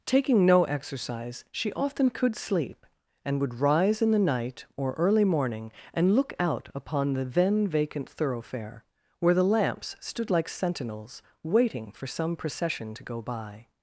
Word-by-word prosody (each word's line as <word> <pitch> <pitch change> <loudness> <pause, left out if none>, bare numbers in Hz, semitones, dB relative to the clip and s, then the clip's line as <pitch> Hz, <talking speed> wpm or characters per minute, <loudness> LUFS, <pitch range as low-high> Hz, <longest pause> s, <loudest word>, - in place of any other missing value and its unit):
Taking 260 -7 +5
no 180 -1 +8
exercise, 125 -4 -6
she 210 -3 -2
often 275 -2 +1
could 250 -1 0
sleep, 170 - -3 0.4
and 140 0 -1
would 130 -4 -2
rise 160 - +3
in 225 -1 +4
the 215 - +4
night 125 - -1
or 135 -1 -2
early 200 +6 +4
morning 125 - 0 0.2
and 180 +4 +4
look 275 +3 +2
out 175 -4 -1
upon 140 0 -1
the 130 0 -2
then 195 +10 +2
vacant 150 -4 -2
thoroughfare, 115 -5 -5 0.3
where 175 +1 +5
the 185 +1 +4
lamps 215 +4 +1
stood 230 -2 -5
like 170 -3 +2
sentinels 120 - -5 0.2
waiting 160 - +1
for 135 - -10
some 165 +5 -2
procession 155 -9 -4
to 110 - -13
go 115 -1 -7
by. 110 -1 -9
155 Hz, 160 wpm, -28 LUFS, 125-195 Hz, 0.4 s, no